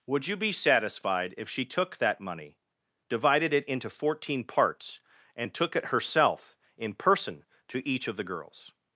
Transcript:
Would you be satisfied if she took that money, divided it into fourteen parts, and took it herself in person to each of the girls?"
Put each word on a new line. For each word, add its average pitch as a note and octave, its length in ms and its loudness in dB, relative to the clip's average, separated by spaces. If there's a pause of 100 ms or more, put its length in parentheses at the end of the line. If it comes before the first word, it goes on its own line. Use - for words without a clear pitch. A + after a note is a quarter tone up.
Would C#3 200 0
you G3 80 -2
be G#3 160 -2
satisfied G#2 840 2
if A2 100 -8
she - 160 -6
took F3+ 340 -2
that A2 220 0
money, E2 380 -10 (500)
divided D3 460 2
it C#3+ 120 2
into C3 220 -4
fourteen D3 560 -2
parts, - 560 0 (360)
and A#2 180 -6
took E3+ 220 -2
it - 100 0
herself B2+ 720 2 (200)
in G#2+ 200 -6
person G2 500 0 (220)
to C3+ 200 -6
each C3 200 -2
of G#2 100 -6
the G#2 60 -6
girls?" F2 480 -10 (240)